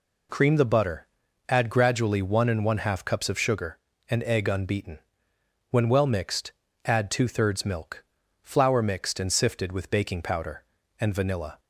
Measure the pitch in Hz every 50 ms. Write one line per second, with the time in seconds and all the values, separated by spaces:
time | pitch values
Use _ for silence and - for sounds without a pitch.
0 | _ _ _ _ _ _ - - 139 143 156 151 135 113 120 113 104 90 80 -
1 | - _ _ _ _ _ _ _ _ - 131 127 120 110 - 123 123 123 123 113
2 | 117 104 104 101 95 92 104 113 120 120 113 110 104 110 110 98 - 110 98 92
3 | - - 113 101 - - 95 - - - 110 95 87 82 - _ _ _ _ _
4 | _ _ 120 117 - 117 117 110 101 104 98 98 95 90 104 101 - - 80 -
5 | _ _ _ _ _ _ _ _ _ _ _ _ _ _ - 123 117 113 123 139
6 | 147 139 113 95 85 - - - - - _ _ _ _ _ _ _ - 117 113
7 | 104 95 - - 123 117 - - 113 104 98 - - 104 92 80 80 _ - -
8 | _ _ _ _ _ _ _ _ _ - - 147 131 131 131 123 110 104 95 90
9 | - - - - 95 95 - - - 113 - - 98 90 92 95 - - - 104
10 | 101 - 98 87 - - 92 85 82 78 73 - _ _ _ _ _ _ _ _
11 | 117 107 95 101 95 95 95 87 80 76 - _ _